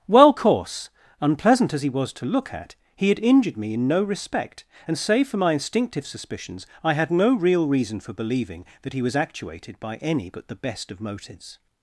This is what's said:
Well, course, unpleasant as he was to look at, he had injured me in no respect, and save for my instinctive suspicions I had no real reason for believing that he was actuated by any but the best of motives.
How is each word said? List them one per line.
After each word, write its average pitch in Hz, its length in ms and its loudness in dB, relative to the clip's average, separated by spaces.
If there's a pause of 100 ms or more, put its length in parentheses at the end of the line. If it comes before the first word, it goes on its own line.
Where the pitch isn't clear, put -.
Well, 269 260 10
course, - 560 0 (320)
unpleasant 175 520 2
as 143 100 -4
he 143 60 -2
was 131 240 -4
to - 120 -10
look 220 280 -4
at, 82 220 -14 (200)
he 196 140 0
had 202 100 2
injured 233 380 4
me 107 160 -6
in 120 140 0
no 175 160 2
respect, 196 600 -6 (240)
and 160 100 -2
save 254 300 0
for 220 100 -6
my 180 160 2
instinctive 160 520 -4
suspicions - 640 -12 (160)
I 160 100 0
had 156 180 -2
no 190 240 4
real 175 320 2
reason 117 320 0
for 104 140 -12
believing 110 520 -4 (160)
that 131 120 -10
he 135 80 -4
was 120 140 -2
actuated 104 640 -6
by 110 180 -10
any 135 320 -4
but - 180 -14
the 120 80 -10
best - 360 -10
of 95 80 -14
motives. - 600 -14 (240)